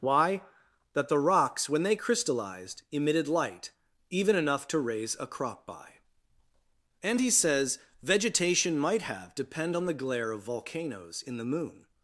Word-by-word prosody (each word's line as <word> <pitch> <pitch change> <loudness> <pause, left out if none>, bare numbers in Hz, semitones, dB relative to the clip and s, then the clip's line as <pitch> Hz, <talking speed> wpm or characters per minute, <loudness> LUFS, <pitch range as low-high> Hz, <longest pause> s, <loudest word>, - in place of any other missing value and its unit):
Why, 160 +9 +3 0.5
that 145 - 0
the 150 - +3
rocks, 145 - +3
when 155 +3 +2
they 210 +3 +3
crystallized, 105 - -2
emitted 150 +1 +1
light, 155 - -2 0.4
even 200 +4 +3
enough 140 -5 +1
to 160 - +1
raise 115 -3 -3
a - - -7
crop - - -7
by. - - -16 1.0
And 230 +6 +1
he 255 -1 +3
says 140 - +5 0.2
"vegetation 180 -5 +3
might 205 +10 +1
have 90 -1 -9
depend 160 +5 -4
on 175 +1 -1
the 170 - -1
glare 125 -5 -3
of 110 -2 -8
volcanoes 120 - -7
in 125 -2 -9
the 115 - -7
moon." 150 +5 -5
150 Hz, 155 wpm, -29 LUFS, 120-175 Hz, 1.0 s, says